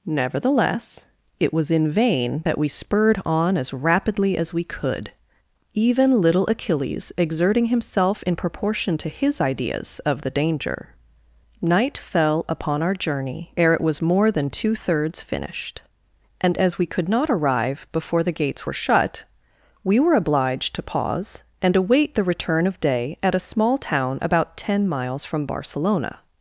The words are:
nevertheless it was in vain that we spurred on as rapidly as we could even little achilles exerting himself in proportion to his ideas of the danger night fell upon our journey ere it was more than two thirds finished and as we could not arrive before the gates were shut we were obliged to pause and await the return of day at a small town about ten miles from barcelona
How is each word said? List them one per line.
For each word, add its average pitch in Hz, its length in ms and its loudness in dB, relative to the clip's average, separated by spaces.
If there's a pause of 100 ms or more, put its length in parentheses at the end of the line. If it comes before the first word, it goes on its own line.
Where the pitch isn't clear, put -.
nevertheless 165 1000 0 (320)
it - 140 0
was 156 180 0
in 156 200 4
vain 156 520 0
that - 140 0
we 151 100 0
spurred 214 580 0
on 165 320 2
as 131 160 -2
rapidly 185 640 0
as 165 160 -4
we 170 100 -2
could - 480 -6 (640)
even 247 480 4
little 170 260 4
achilles - 680 -2
exerting 175 500 2
himself 214 560 0
in 180 120 2
proportion 185 600 -2
to 156 120 -6
his 285 320 -2
ideas - 640 -4
of 143 160 0
the 135 100 -4
danger 147 640 -2 (680)
night 180 360 2
fell 156 500 0
upon 151 340 -4
our 175 120 -2
journey 143 640 -6
ere 165 160 4
it - 80 0
was 156 200 0
more 185 300 4
than 143 180 -2
two 214 240 -2
thirds 160 480 -2
finished - 600 -8 (580)
and 180 180 0
as 185 200 2
we 180 80 2
could 165 240 -2
not 247 200 0
arrive 135 600 0
before 165 320 -2
the 175 80 0
gates 143 380 -4
were 143 80 -6
shut - 500 0 (580)
we 202 160 4
were 330 160 4
obliged 147 600 0
to - 80 -6
pause - 600 -4 (200)
and 185 120 4
await 233 400 2
the 202 80 2
return 170 440 0
of 190 140 -4
day 131 420 -2
at 185 120 2
a 185 40 0
small 226 400 0
town 135 420 -2
about 165 380 0
ten 202 280 0
miles 131 380 -4
from 151 220 -4
barcelona 160 720 -2 (220)